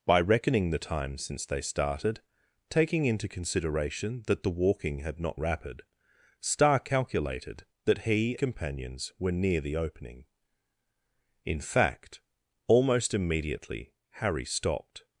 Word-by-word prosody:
By 90 +1 +7
reckoning 105 0 +3
the 75 -3 0
time 70 -4 -5
since - - -5
they - - -3
started, 75 +10 -1 0.5
taking 160 -1 +3
into 110 -4 +1
consideration 90 +5 -3
that 100 - +1
the 100 - +2
walking 90 -5 0
had 70 - -7
not - - -4
rapid, - - -4 0.6
Starr 145 -3 +5
calculated 125 - -2 0.2
that - - +3
he 115 +2 +1
companions 70 - -5
were 95 -1 -1
near 90 -2 +1
the 75 +2 -4
opening. 65 -6 -6 1.2
In 75 - -3
fact, - - +1 0.5
almost 125 -1 +5
immediately, 80 -6 -3 0.2
Harry 60 - -2
stopped. - - -3
90 Hz, 120 wpm, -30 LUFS, 75-115 Hz, 1.2 s, By